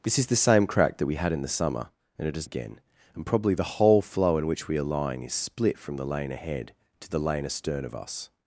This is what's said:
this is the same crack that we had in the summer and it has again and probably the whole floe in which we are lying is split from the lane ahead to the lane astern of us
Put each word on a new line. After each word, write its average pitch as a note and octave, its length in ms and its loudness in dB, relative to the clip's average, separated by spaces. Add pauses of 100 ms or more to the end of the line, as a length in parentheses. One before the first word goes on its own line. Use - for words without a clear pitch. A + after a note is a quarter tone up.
this - 140 0
is C3+ 100 0
the A#2+ 80 2
same G#2+ 300 6
crack F#2 320 2
that - 80 0
we D2 100 -2
had E2 160 -2
in C#2+ 120 -2
the C#2 40 -6
summer C2+ 420 -2 (280)
and D2+ 100 -4
it D2+ 60 -2
has D#2 160 -8
again A1 360 -10 (360)
and D#2+ 100 -10
probably G#2 300 2
the E2 80 -2
whole G#2+ 360 6
floe F2+ 380 2
in D#2 80 0
which D#2+ 220 -2
we D#2 100 -2
are D2 60 0
lying C#2+ 400 -4
is B1 100 -8
split - 420 -2
from D2 200 -10
the C2+ 100 -6
lane C#2+ 260 -4
ahead C2 420 -8 (260)
to - 100 -18
the E2 80 -2
lane D2+ 260 -2
astern C#2+ 400 -6
of A#1 120 -10
us - 340 -12 (160)